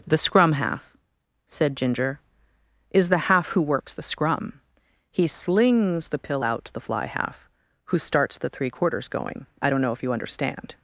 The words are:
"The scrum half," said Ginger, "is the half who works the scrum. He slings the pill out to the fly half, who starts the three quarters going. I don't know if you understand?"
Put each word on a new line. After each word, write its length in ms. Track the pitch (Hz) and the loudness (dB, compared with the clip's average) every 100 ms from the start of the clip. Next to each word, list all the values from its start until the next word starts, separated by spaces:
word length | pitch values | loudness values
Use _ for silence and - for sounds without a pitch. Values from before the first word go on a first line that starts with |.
| - | 2
"The 100 | 156 | 0
scrum 360 | - 196 170 | 4 6 6
half," 420 | 143 127 - - _ _ _ _ _ _ | 2 -2 -6 -12 _ _ _ _ _ _
said 280 | - 147 | -2 -2
Ginger, 460 | 135 127 120 131 143 _ _ _ _ _ _ _ | 0 -2 0 -4 -6 _ _ _ _ _ _ _
"is 200 | 196 175 | 2 4
the 180 | 175 - | 0 4
half 200 | 185 165 | 2 4
who 120 | 185 | 0
works 320 | 147 135 - | 2 0 -2
the 80 | - | -10
scrum. 600 | - - 156 156 - - _ _ _ _ _ | -8 -2 0 0 -4 -12 _ _ _ _ _
He 160 | - 170 | 0 0
slings 800 | - - 190 247 240 196 170 - | 0 0 4 4 4 2 0 -4
the 100 | 143 | -8
pill 280 | - 139 | -4 -2
out 220 | 120 117 | 0 -2
to 80 | - | -6
the 80 | - | -12
fly 260 | - 113 - | -4 -4 -4
half, 420 | - - - _ _ _ _ - | -4 -6 -8 _ _ _ _ -4
who 120 | 170 | -2
starts 380 | - 151 135 - | 2 2 2 -2
the 120 | 139 | -6
three 200 | - 127 | -4 -6
quarters 380 | - 175 - - | -2 -2 -2 -4
going. 380 | - 50 - 139 _ | -6 -6 -10 -16 _
I 80 | 143 | 0
don't 140 | 135 | 2
know 100 | 127 | 0
if 100 | 117 | -2
you 100 | 127 | -4
understand?" 600 | 117 - - 170 - - - | -4 -4 -4 -4 -6 -16 -20